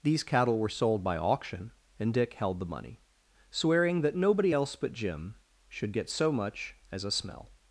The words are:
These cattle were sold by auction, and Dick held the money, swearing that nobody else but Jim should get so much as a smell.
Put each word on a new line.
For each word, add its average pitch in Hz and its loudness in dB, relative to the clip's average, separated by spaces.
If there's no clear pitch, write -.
These 151 2
cattle 123 4
were 110 0
sold 110 2
by 90 0
auction, 92 -2
and 110 0
Dick 120 0
held 95 -2
the 92 -4
money, 82 -10
swearing 170 2
that 147 0
nobody 190 4
else 139 0
but - -4
Jim 98 -4
should - -6
get 113 -2
so 156 0
much 104 -4
as 95 -6
a 101 -4
smell. - -6